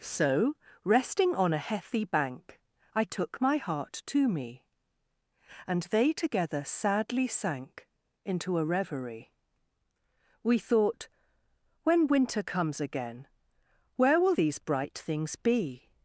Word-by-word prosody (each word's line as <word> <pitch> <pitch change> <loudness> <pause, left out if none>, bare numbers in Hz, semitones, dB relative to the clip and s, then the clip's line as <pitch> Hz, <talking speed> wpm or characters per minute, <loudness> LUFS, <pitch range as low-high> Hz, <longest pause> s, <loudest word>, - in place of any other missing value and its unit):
So, 160 - +2 0.3
resting 260 - +3
on 180 -4 +3
a 155 - 0
heathy 215 - -3
bank, 140 -9 -3 0.3
I 220 0 +3
took 185 +3 -6
my 275 +3 +4
heart 160 - -5
to 280 -3 +2
me; 130 - -6 1.0
And 180 -1 0
they 220 - +3
together 175 - -2
sadly 220 - 0
sank 145 - -5 0.4
Into 180 -2 -2
a 160 - +1
reverie. 140 -10 -4 1.1
We 235 +1 +4
thought, 215 +1 +1 0.7
"When 330 -1 +5
winter 260 -7 +2
comes 160 -5 -2
again, 130 -3 -6 0.7
Where 275 +6 +6
will 370 0 +4
these 150 - +1
bright 140 -2 -3
things 155 -1 -4
be? 195 - -1
185 Hz, 120 wpm, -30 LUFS, 150-245 Hz, 1.1 s, Where